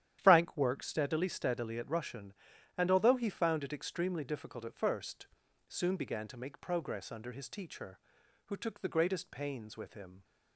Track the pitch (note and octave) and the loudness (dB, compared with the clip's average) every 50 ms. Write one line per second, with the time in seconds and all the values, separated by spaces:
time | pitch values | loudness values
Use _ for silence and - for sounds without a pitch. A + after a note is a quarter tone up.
0 | _ _ _ - - G3 F3+ E3 E3+ - - D#3 C#3 B2 C3+ - - - - D#3+ | _ _ _ 6 10 10 10 10 8 2 0 2 2 2 2 -2 -6 -4 -2 -2
1 | D3 C#3 D#3 D#3+ F3 F#3+ - - - C3 B2 A2+ A#2+ A2 A2+ A#2 B2 B2+ D3+ E3+ | 0 0 0 -2 -2 -2 -4 -2 -2 -2 0 0 -4 -4 -4 -6 -4 -2 -4 -4
2 | D3+ - - A2 G2+ G2 - _ - - - - - _ _ - F3+ F3+ F#3 F#3 | -4 -4 -10 -10 -10 -12 -16 _ -20 -20 -20 -20 -20 _ _ 0 4 4 4 8
3 | F3+ A#3 C4 B3 A#3+ G#3+ - - F3 E3 D#3+ D#3 C#3+ C3+ D3+ C#3 - - - - | 8 6 6 6 2 -2 0 2 2 2 2 2 0 -4 -6 -6 -8 -6 -4 -2
4 | F3 F#3 F#3 E3 C#3+ A#2+ D3 C#3+ - - - B2 A2 A2+ - - - G3+ B2 G2+ | -2 0 0 -2 -2 -4 -4 -6 -6 -10 -10 -8 -8 -8 -4 0 0 0 0 0
5 | - - - _ - _ _ _ _ _ _ _ _ _ - - F3+ F3+ F#3+ E3+ | -4 -10 -12 _ -18 _ _ _ _ _ _ _ _ _ -6 -2 -2 0 0 -2
6 | C3+ G#2+ A#2 G#2+ A2 G#2+ - A#2+ B2 C#3+ - _ - - F3 E3+ C#3 - A2+ G2+ | -4 -4 -4 -6 -4 -8 -8 -10 -10 -10 -10 _ -4 -2 -2 -2 -2 -2 -6 -6
7 | - - A#2+ A2 A2 B2 B2 C3+ C3+ - - G#3 F#3+ - - - A#2 F#2+ F#2 _ | -6 -8 -10 -8 -8 -8 -8 -8 -10 -10 -8 -10 -10 -10 -10 -10 -10 -12 -12 _
8 | _ _ _ _ _ _ _ _ _ _ G3+ F#3 - A3+ - - - F3 - D#3+ | _ _ _ _ _ _ _ _ _ _ -6 -4 -4 -6 -6 -4 -8 0 2 2
9 | E3 - F#3+ E3 - _ - - C#3+ C#3+ C#3 A#2+ G#2+ G#2+ - A2+ G#2 F#2 - G#2+ | 2 2 0 -4 -6 _ -8 -6 -6 -4 -4 -6 -10 -10 -10 -10 -10 -10 -10 -14
10 | G2 F2+ F#2 F#2+ - _ _ _ _ _ _ | -12 -12 -14 -18 -20 _ _ _ _ _ _